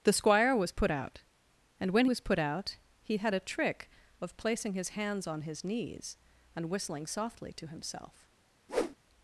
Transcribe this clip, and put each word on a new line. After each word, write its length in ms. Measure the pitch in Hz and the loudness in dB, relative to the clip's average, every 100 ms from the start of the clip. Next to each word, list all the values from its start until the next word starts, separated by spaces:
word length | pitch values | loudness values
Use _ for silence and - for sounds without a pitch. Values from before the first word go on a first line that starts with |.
The 100 | - | 6
Squire 420 | 196 220 208 247 | 6 6 6 6
was 160 | 254 175 | 4 0
put 180 | - 202 | 2 0
out; 320 | 147 123 - _ _ _ _ _ _ | 0 -4 -12 _ _ _ _ _ _
and 120 | 190 | 2
when 140 | 202 254 | 4 4
was 140 | 240 | 2
put 180 | - 185 | 0 2
out 380 | 147 156 - - _ _ | 2 -2 -6 -12 _ _
he 160 | - 214 | -4 0
had 160 | 220 | 0
a 60 | 190 | 0
trick 500 | - - 262 - - - - _ | -2 0 0 -2 -12 -20 -20 _
of 160 | 180 - | -10 -4
placing 360 | 220 226 220 | -2 -2 -2
his 180 | 190 180 | -4 -4
hands 360 | 214 208 202 175 | -4 -4 -2 -4
on 160 | 156 | -6
his 220 | 156 151 | -6 -6
knees 520 | 180 233 160 - - - _ _ _ | -4 -4 -4 -8 -12 -14 _ _ _
and 140 | - 165 | -6 -4
whistling 380 | 196 - 147 156 | -4 -4 -6 -6
softly 460 | - 233 - - | -4 -6 -6 -14
to 140 | - 156 | -12 -12
himself. 580 | 160 - - - - - _ _ _ _ 494 - - _ _ | -10 -10 -10 -14 -20 -20 _ _ _ _ -2 -2 -6 _ _